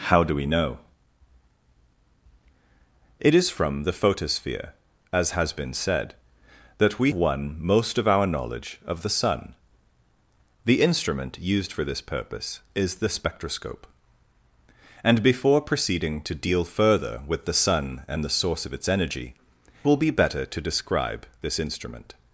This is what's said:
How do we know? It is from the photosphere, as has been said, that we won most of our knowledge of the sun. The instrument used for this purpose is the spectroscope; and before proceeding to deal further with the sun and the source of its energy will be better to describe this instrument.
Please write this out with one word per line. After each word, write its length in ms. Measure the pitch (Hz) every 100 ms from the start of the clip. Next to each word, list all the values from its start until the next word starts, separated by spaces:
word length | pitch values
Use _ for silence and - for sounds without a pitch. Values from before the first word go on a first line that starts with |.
How 180 | - 87
do 120 | 80
we 100 | 71
know? 340 | 69 82 73 60 _ _ _ _ _ _ _ _ _ _ _ _ _ _ _ _ _ _ _ _ _ _ _ _
It 140 | 143
is 160 | 165 180
from 340 | - 76 71
the 100 | 76
photosphere, 800 | - 101 95 78 - - 60 - _ _ _ _
as 180 | 90 85
has 220 | 87 82
been 200 | - 65
said, 420 | - - 80 - - _ _ _ - - -
that 200 | 107 -
we 140 | 135
won 440 | 98 80 69 73 78
most 400 | 82 107 113 -
of 80 | 110
our 180 | 98
knowledge 540 | 98 76 58 58 - - -
of 160 | 85
the 60 | 104
sun. 440 | - 117 69 - - _ _ _ _ _ _ _ _ _ _
The 160 | 110 127
instrument 560 | 165 170 - 69 65 -
used 340 | 90 101 92
for 120 | -
this 160 | 69 69
purpose 600 | - 67 - 55 - - _
is 220 | - 95
the 140 | - 107
spectroscope; 760 | - 80 - 80 - 60 - - _ _ _ _ _ _ _ _ _ - -
and 180 | 113 117
before 400 | 120 127 135 147
proceeding 600 | 143 143 - 87 78 76
to 120 | -
deal 280 | 76 - 90
further 580 | 82 - 107 101 62 57 69
with 180 | 82
the 80 | -
sun 500 | 76 - 82 69 64 -
and 160 | 71
the 120 | 73
source 300 | - 90 80
of 80 | -
its 140 | 67 -
energy 480 | 95 80 67 62 - _ _ _ _
will 140 | 143 143
be 120 | 156
better 360 | 156 80 71 67
to 160 | -
describe 640 | 78 - - 82 60 57 - _
this 180 | 76 -
instrument. 560 | 78 - 69 58 - - _